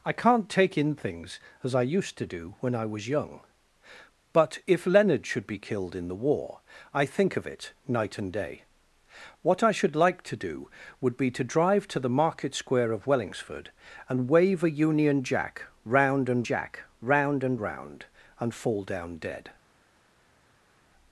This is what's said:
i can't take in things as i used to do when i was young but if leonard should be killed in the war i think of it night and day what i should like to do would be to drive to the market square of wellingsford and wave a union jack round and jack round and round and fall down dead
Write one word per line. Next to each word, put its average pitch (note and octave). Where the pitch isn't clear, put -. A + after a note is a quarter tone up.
i D#3+
can't A3+
take F#3
in D3
things E2+
as B2+
i C3
used -
to A#2
do G2
when B2
i A2+
was G#2+
young A#2+
but D#3
if F3
leonard F3+
should -
be G#2+
killed F#2+
in F2
the F#2
war A#2
i C#3+
think F#3
of G2+
it -
night A2+
and G2
day F2+
what F#3
i A3
should D#3+
like E3+
to -
do D2+
would B2
be C3
to B2+
drive F#3+
to -
the B2+
market D#3
square A#2+
of G#2
wellingsford G#2
and B2+
wave F3
a E3+
union D3+
jack -
round C3+
and B2
jack -
round C#3
and B2+
round D2
and A#2
fall G#2
down F2
dead D#2+